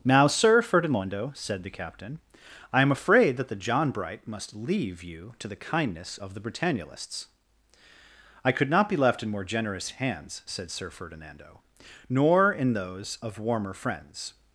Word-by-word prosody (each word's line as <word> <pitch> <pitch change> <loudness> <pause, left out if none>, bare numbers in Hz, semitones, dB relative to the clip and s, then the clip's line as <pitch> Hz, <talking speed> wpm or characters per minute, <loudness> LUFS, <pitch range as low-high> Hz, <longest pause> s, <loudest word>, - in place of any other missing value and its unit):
"Now, 135 +2 +8
Sir 225 +11 +7
Ferdinando," 140 - 0
said 105 -8 -6
the 100 - -9
captain, 95 - -11 0.5
"I 130 - +6
am 135 +1 +6
afraid 160 - +5
that 135 - -5
the 110 - -6
John 95 - 0
Bright - - -8
must 105 -2 -10
leave 105 - -4
you 85 +7 -15
to - - -9
the 105 -2 -11
kindness 105 - -4
of 95 -1 -13
the 110 - -12
Britannulists." 115 0 -5 1.2
"I - - +6
could 145 - 0
not 205 +6 +4
be 190 - -1
left 125 -3 +3
in 110 - -5
more 100 -2 -5
generous 100 -2 -4
hands," - - -6
said - - -8
Sir - - -7
Ferdinando, 80 -3 -17 0.5
"nor 170 +10 +6
in 130 -9 0
those 95 0 -7
of 110 -2 -10
warmer 110 -4 -3
friends. - - -8
115 Hz, 165 wpm, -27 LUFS, 95-140 Hz, 1.2 s, Now